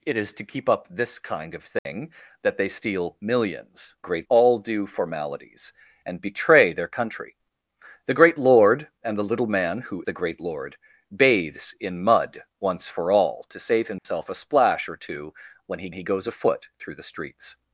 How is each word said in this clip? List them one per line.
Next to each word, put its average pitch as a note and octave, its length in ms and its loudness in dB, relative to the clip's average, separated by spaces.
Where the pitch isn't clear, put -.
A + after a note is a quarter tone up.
"It C3 140 -2
is G#2 160 -4
to - 100 -12
keep - 240 -6
up A2 220 2
this A2 300 -4
kind D#2+ 340 -8
of D#2+ 100 -14
thing G2+ 480 -10
that G2+ 160 0
they G2 120 0
steal F#2 520 -4
millions G2+ 800 -4
great E2+ 280 -4
all A#2+ 280 6
due G#2+ 280 -4
formalities, D#2 880 -8
and F2+ 160 -10
betray G#2 520 4
their E2+ 140 -4
country. - 500 -8
The C3 80 -2
great E3 240 6
lord, B2+ 520 6
and G#2+ 160 -4
the G#2 60 -2
little A2 240 -2
man F2+ 340 -2
who F2 240 -10
the F#2 120 -6
great E2 260 -6
lord, D2 380 -8
bathes G2 680 2
in F#2 220 -8
mud F#2+ 420 2
once F#2 280 -4
for F2 240 -2
all F#2 380 2
to G2 100 -12
save A2+ 280 0
himself F#2 420 -8
a F#2 40 -8
splash A#2 540 2
or E2 80 -10
two D2+ 380 -12
when F2+ 140 -8
he F#2 140 -10
he F#2 100 -12
goes F#2+ 240 -2
afoot - 500 -2
through - 200 -14
the D2 120 -12
streets." - 480 -10